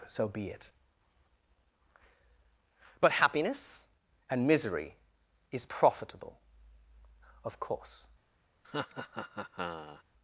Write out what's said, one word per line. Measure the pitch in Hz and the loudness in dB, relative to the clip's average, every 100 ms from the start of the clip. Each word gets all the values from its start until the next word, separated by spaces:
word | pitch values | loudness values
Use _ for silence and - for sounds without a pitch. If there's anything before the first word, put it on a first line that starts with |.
So | - - 107 | -8 -4 -2
be | 104 98 | -2 -6
it. | - - _ _ _ _ _ _ _ _ _ _ _ _ - - _ _ _ _ _ _ _ - - | -8 -16 _ _ _ _ _ _ _ _ _ _ _ _ -20 -20 _ _ _ _ _ _ _ -20 4
But | 165 | 4
happiness | - 147 151 175 285 - - - _ _ _ - | 6 4 4 0 -2 -8 -12 -16 _ _ _ -4
and | 127 131 | 0 6
misery | 156 113 82 78 - _ _ _ _ _ | 4 4 -4 -6 -14 _ _ _ _ _
is | 131 | -10
profitable. | - - 143 - - - - - _ - - - - - - - - - | -8 4 4 4 -14 -14 -16 -18 _ -20 -20 -20 -20 -20 -20 -20 -20 -10
Of | 113 - | -10 -8
course. | - 113 - - - - _ _ _ _ - 147 - - - - - - 104 - 87 - 76 73 _ _ | -6 -6 -6 -14 -16 -20 _ _ _ _ -8 -6 -6 -12 -12 -12 -10 -10 -10 -6 -6 -6 -12 -18 _ _